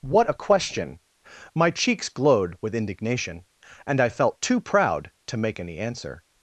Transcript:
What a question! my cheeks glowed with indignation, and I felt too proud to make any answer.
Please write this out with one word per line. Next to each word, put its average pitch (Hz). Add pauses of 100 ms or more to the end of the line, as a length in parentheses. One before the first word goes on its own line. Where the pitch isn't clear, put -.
What 175
a 143
question! 104 (540)
my 165
cheeks -
glowed 107
with 107
indignation, 107 (380)
and 139
I 123
felt -
too 247
proud 120 (160)
to 123
make 110
any 85
answer. 104 (200)